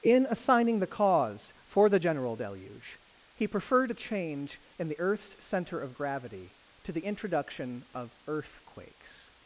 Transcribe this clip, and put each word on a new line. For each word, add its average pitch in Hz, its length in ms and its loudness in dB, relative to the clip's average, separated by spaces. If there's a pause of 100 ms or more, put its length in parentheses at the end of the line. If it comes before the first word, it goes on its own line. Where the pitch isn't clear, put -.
In 254 260 8
assigning 233 500 4
the 185 80 0
cause 147 640 2 (120)
for 208 220 6
the 190 120 6
general 143 400 0
deluge, 101 640 -10 (340)
he 214 120 -2
preferred 254 440 0
a 214 40 -4
change 156 680 -6 (180)
in 165 100 -4
the 151 100 -6
earth's 196 440 -2
center 175 380 -4
of 127 140 -8
gravity 123 640 -6 (260)
to 185 100 -8
the 160 80 -2
introduction 156 840 -4 (100)
of 123 200 -10 (120)
earthquakes. - 1040 -12 (160)